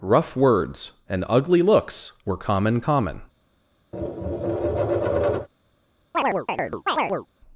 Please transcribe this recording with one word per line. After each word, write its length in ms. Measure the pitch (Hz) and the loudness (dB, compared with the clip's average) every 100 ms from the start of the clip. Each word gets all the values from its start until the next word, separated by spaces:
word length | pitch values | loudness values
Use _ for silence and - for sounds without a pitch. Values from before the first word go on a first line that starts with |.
Rough 320 | 92 127 165 | 4 2 2
words 580 | 127 135 104 67 - - _ _ | 2 4 4 0 -6 -8 _ _
and 160 | 95 - | -4 2
ugly 340 | 120 151 175 | 2 4 4
looks 520 | 180 175 - - - - | 6 4 4 -4 -4 -6
were 140 | - 92 | -6 -4
common 440 | - 98 107 117 | 0 2 2 0
common. 440 | 120 143 92 - - _ _ _ _ _ _ - - - - - - - - - 101 117 - - 98 - - _ _ _ _ _ _ - 262 196 139 202 131 - 392 311 214 175 - _ - | 0 0 0 -6 -16 _ _ _ _ _ _ -10 -8 -8 -8 -6 -4 -2 -2 -2 0 0 0 0 0 -2 -8 _ _ _ _ _ _ -2 0 -2 -4 -6 -4 -4 -2 -2 -2 -4 -8 _ -20